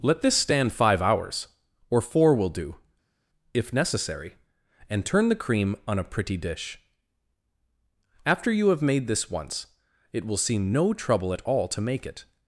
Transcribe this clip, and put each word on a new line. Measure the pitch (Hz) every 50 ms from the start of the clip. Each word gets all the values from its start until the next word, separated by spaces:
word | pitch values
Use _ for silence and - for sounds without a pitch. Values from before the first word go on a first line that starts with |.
| 113
Let | 131 160 - -
this | 269 -
stand | - - - 151 139 131 113 -
five | - 120 110 101 85
hours, | 90 98 110 90 90 90 - - - _ _ _ _ _ _ _ _ _
or | 120 120
four | - - - 160 160 160 143
will | 113 98 90
do, | 78 90 78 69 - - _ _ _ _ _ _ _ _ _ _ _ _ _ _ _
if | 120 107 -
necessary, | 120 127 170 - - - - - 80 71 71 - - _ _ _ _ _ _ _ _ _ - _
and | 104 101 95
turn | - - 202 220 233
the | 226
cream | 220 - - 117 104 101 98 101 - _
on | - 104 95
a | 90
pretty | - - - 92 - 98
dish. | 87 87 87 80 - - - - - _ _ _ _ _ _ _ _ _ _ _ _ _ _ _ _ _ _ _ _ _ _ _ _ _ _ _ _ -
After | - 185 - - 240
you | 220 208 208 202
have | 180 147
made | 151 143 135 139 127
this | 110 110 - - -
once | 87 80 73 69 - - - _ _ _ _ _ _ _ _ _
it | - 117 104
will | 110 104
seem | 95 - - 117 104 98 95 107
no | 139 170 208 220
trouble | - - - 117 95 92 92
at | 92 -
all | - 113 135 123 90 92
to | - -
make | 104 120 131 123 -
it. | - 69 - - _ _ _ _